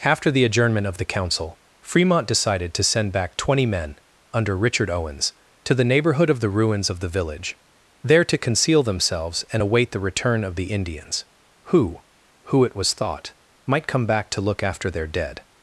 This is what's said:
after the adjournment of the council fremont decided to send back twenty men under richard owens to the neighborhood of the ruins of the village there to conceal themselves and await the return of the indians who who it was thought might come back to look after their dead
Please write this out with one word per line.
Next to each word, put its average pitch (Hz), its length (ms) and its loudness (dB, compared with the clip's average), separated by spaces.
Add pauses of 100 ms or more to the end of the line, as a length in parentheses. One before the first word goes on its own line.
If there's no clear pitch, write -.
after 151 280 2
the 135 120 4
adjournment 110 440 4
of 92 100 -6
the 92 80 -4
council 90 540 -4 (200)
fremont 170 480 2
decided 95 460 -2
to 101 100 -2
send 107 280 0
back 92 260 -4
twenty 135 300 2
men 82 300 -4 (360)
under 101 240 0
richard 104 320 0
owens 82 440 -4 (300)
to - 120 0
the 127 80 2
neighborhood 147 480 2
of 131 80 0
the 113 100 0
ruins 104 400 0
of 87 120 -6
the 92 80 -4
village 82 500 -4 (440)
there 160 220 6
to - 120 0
conceal 147 440 2
themselves 87 720 -2
and 110 80 0
await 113 320 2
the 104 80 -4
return 107 460 0
of 90 100 -6
the 92 160 -4
indians 87 540 -6 (380)
who 101 380 2 (420)
who 135 200 2
it 113 140 0
was 95 160 -2
thought 90 400 -6 (340)
might 143 220 0
come 123 180 0
back 107 240 0
to - 100 -4
look 98 220 -2
after 98 260 -4
their 80 180 -4
dead 78 360 -6 (200)